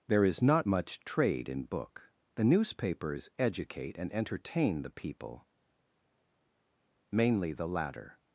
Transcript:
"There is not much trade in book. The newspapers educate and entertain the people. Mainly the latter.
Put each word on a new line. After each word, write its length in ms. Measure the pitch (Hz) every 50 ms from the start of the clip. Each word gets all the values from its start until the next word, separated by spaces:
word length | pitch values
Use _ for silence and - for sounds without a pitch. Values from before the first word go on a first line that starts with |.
| _
"There 180 | - 107 104 101
is 160 | 95 85 -
not 280 | 123 131 151 165 -
much 360 | 104 98 90 87 - - - _
trade 440 | - - - 143 104 76 62 57 52
in 140 | 65 67
book. 480 | 65 - - 80 57 - _ - - _ _ _ _ _ _
The 100 | - 110
newspapers 840 | 113 160 208 220 - - - - 95 82 _ - 78 73 69 - - _ -
educate 580 | 131 117 90 - 78 _ - - 65 69 -
and 160 | - 90 - -
entertain 680 | 110 110 - 104 - _ - - 165 156 113 85 76 65
the 60 | 67
people. 580 | - - - 78 - _ 57 57 60 - _ _ _ _ _ _ _ _ _ _ _ _ _ _ _ _ _ _ _ _ _ _ _ _ _ _ _ _ _ _ _ _ _ _
Mainly 400 | 101 110 117 120 117 101 90 82
the 160 | 76 87 85
latter. 520 | 82 90 85 78 71 65 57 52 50 - _ _ _